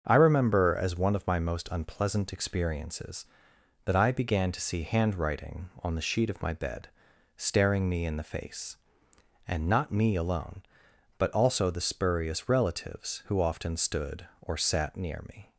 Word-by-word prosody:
I - - +6
remember 125 - +7
as 90 -1 -1
one 95 +3 +2
of 95 - -5
my 90 -1 +2
most 85 0 -3
unpleasant 95 +3 -2
experiences 85 -5 -4 0.6
that 95 - +1
I 95 +7 +6
began 110 -8 +1
to 90 0 -7
see 90 -2 -2
handwriting 90 -3 -1
on 85 -2 -2
the 80 - -4
sheet 115 +7 +1
of 100 - -6
my 85 - -2
bed - - -7 0.5
staring 100 -2 +3
me 85 -1 -1
in 80 -2 -3
the 80 - -5
face, - - -8 0.7
and 80 -2 -2
not 120 +9 +3
me 105 0 +3
alone, 90 +2 -3 0.6
but - - +1
also 110 -4 +3
the 85 0 -6
spurious 85 -3 -1
relatives 125 -9 -1
who 100 -3 0
often 80 0 -2
stood - - -2
or - - -5
sat 75 -2 +1
near 85 -6 -6
me. - - -19
90 Hz, 160 wpm, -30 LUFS, 85-105 Hz, 0.7 s, remember